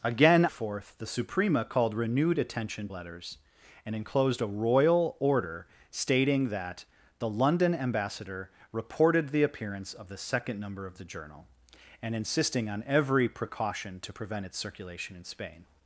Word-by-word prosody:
Again, 155 +9 +7
fourth, 105 -8 -6
the 110 - -8
Suprema 145 - +1
called 115 -3 0
renewed 135 +9 +1
attention 110 -5 -4
letters 85 -5 -11 0.5
and 110 - -5
enclosed 125 +3 0
a - - 0
royal 135 +11 +3
order 140 -2 0 0.3
stating 135 -1 +2
that 90 -3 -7 0.3
the 115 - -2
London 150 +11 +3
ambassador 100 - -4 0.2
reported 155 +7 +2
the 150 0 +2
appearance 105 -10 -2
of 110 -5 -16
the 100 - -12
second 120 0 -3
number 100 -1 -9
of 90 -1 -14
the 95 - -13
journal, 75 -2 -13 0.6
and 115 0 -4
insisting 120 0 0
on 105 +1 -6
every 135 -3 +4
precaution 95 -3 -6
to - - -10
prevent 110 -3 -7
its 95 - -9
circulation 90 +1 -8
in 90 - -18
Spain. - - -12
115 Hz, 150 wpm, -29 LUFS, 100-135 Hz, 0.6 s, Again